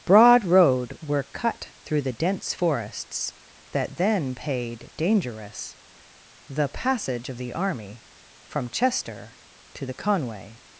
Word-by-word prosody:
Broad 235 Hz, +5 st, +9 dB
road 165 Hz, -10 st, +5 dB
were 145 Hz, -3 st, -1 dB
cut 235 Hz, -1 st, -4 dB
through 150 Hz, -1 st, 0 dB
the 130 Hz, -1 st, -2 dB
dense 175 Hz, +10 st, -1 dB
forests 120 Hz, -, -2 dB, 0.4 s
that -, -, -2 dB
then 180 Hz, -8 st, +1 dB
paid 120 Hz, -4 st, -5 dB
dangerous 125 Hz, -, -1 dB, 0.7 s
the 145 Hz, +1 st, 0 dB
passage 140 Hz, -, -2 dB
of 130 Hz, -2 st, -8 dB
the 125 Hz, -1 st, -6 dB
army 120 Hz, -, -4 dB, 0.4 s
from 125 Hz, -, -4 dB
Chester 255 Hz, -, -2 dB, 0.4 s
to 135 Hz, -, -7 dB
the 130 Hz, -, -6 dB
Conway. 115 Hz, -, -3 dB
140 Hz, 120 wpm, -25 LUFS, 120-190 Hz, 0.7 s, Broad